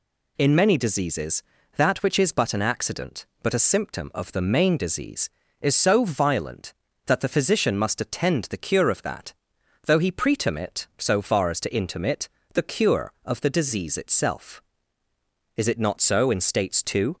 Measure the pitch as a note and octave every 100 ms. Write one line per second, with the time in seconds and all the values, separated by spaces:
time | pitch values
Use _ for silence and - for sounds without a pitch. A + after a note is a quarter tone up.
0 | _ _ _ - C#3 D3+ G3+ D3+ A#2 G2+
1 | F2 D#2+ D#2 - _ _ _ - D#3+ F#3
2 | G3 - F#3 - A2+ G2+ G#2+ - - -
3 | C2 - - _ A2+ A#2 - G3+ G#3 -
4 | C#2+ - F2+ G2 F2+ B2+ F#3 E3+ F2 -
5 | A1+ - - _ _ _ C#3+ - F#3 A3
6 | A3 C#3 C#3+ B2 C#2 A#1+ - _ _ _
7 | - C3 C3 D3+ C3 - B2+ G2+ G#2+ -
8 | - - F3+ C#3+ - F#2+ - F#3+ D3+ F#2
9 | D#2 C2 - _ _ _ _ _ - D#3
10 | F#3 - C#4 D4 - D2+ F2+ - - _
11 | - G#2 - G#2+ F2+ E2 - A#2+ F#2 F2
12 | F#2+ C#3+ - _ _ - - - A3 G2
13 | G#1+ _ - B2 D3 E3 C#3+ A2 D#2+ D#2
14 | - - C3+ - - - _ _ _ _
15 | _ _ _ _ _ - A2 A2+ G#2+ -
16 | - G#2 C3 F#2+ - A2 F#2+ - - G2+
17 | A2 F3+